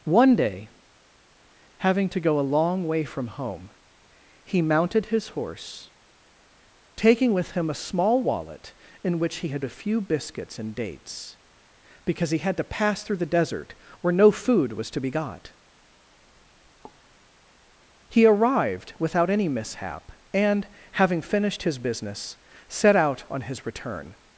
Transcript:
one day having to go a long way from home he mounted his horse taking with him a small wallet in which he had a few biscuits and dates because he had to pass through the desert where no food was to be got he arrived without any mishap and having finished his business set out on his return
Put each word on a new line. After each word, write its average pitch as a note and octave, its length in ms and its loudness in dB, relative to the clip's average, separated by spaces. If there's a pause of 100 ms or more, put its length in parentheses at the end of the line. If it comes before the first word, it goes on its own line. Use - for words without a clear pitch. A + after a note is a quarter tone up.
one A#3+ 320 6
day G#2+ 340 -2 (1080)
having F#3+ 320 2
to F#3+ 100 -4
go D#3 200 2
a C#3 100 0
long E3+ 360 2
way D#3+ 180 0
from C3 240 -6
home G2+ 420 -8 (720)
he F#3 180 0
mounted E3 460 2
his A3 220 -2
horse - 640 -10 (1040)
taking A#3 380 4
with F3+ 180 0
him E3 180 -2
a D3 60 -4
small G#3+ 480 0
wallet E2+ 540 -6 (280)
in F3 160 0
which D#3+ 180 -2
he C#3 120 -6
had C#3 160 -4
a B2 60 -6
few G#3+ 300 -4
biscuits - 580 -6
and A2 160 -8
dates - 640 -10 (680)
because E3 240 -2
he D#3+ 80 0
had F3 180 -2
to D#3 80 -2
pass G#3 400 -2
through G3+ 140 -4
the E3 80 -2
desert D3 480 -2 (260)
where F3 140 2
no G3+ 180 8
food D#3+ 400 2
was A2 180 -8
to C#3 120 -4
be C3 80 -4
got C3+ 420 -8 (2500)
he A3+ 160 6
arrived G#3 760 4
without E3+ 320 2
any G3+ 200 2
mishap G#2+ 600 -8 (200)
and G3+ 340 2 (260)
having F3+ 300 2
finished G3+ 420 -2
his D3+ 140 0
business A2+ 600 -6 (320)
set G#3 260 4
out D3+ 340 2
on C3+ 120 -6
his B2 240 -10
return F#2+ 500 -10 (220)